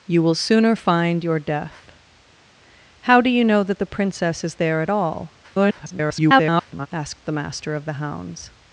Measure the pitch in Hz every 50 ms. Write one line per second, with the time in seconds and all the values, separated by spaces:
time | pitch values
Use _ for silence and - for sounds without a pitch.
0 | _ - 170 170 160 165 165 - - - 220 226 220 226 226 - - 196 175 170
1 | 170 170 170 170 165 165 160 156 147 - 151 147 165 160 - - - - - _
2 | _ _ _ _ _ _ _ _ _ _ _ _ _ _ - - - _ _ _
3 | - 247 247 247 233 254 247 240 233 220 214 208 196 185 196 - 196 - - -
4 | 202 196 - - 180 170 160 - - 165 - - 175 160 160 160 160 156 202 214
5 | 185 156 - - - 160 _ _ _ - - 190 202 202 - - - - 180 185
6 | 151 151 - - 156 156 - 175 160 156 165 170 - - - 165 139 - - 165
7 | 147 - - _ _ - 156 151 147 160 - - - 156 151 151 147 156 147 135
8 | 151 147 - - - 170 170 - - - _ _ _ _